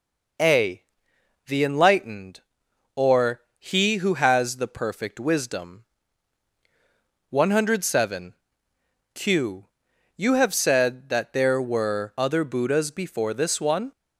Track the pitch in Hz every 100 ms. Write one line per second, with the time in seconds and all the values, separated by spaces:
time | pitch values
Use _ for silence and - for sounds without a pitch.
0 | _ _ _ - 160 135 104 92 _ _
1 | _ _ _ _ - 139 143 143 180 196
2 | 113 104 95 - _ _ _ _ _ -
3 | 135 127 120 120 _ _ - 185 202 214
4 | 190 151 135 127 123 127 120 - 113 -
5 | 107 - 131 160 123 95 87 92 _ _
6 | _ _ _ _ _ _ _ _ _ _
7 | _ _ _ 135 180 208 214 226 - 135
8 | 107 95 90 _ _ _ _ _ _ _
9 | _ - 208 175 117 95 _ _ _ _
10 | _ - 214 262 247 - 165 131 127 127
11 | 135 120 110 135 131 131 123 117 107 104
12 | 104 - 135 160 147 127 123 147 151 190
13 | 180 - 110 110 156 - 151 165 254 _
14 | _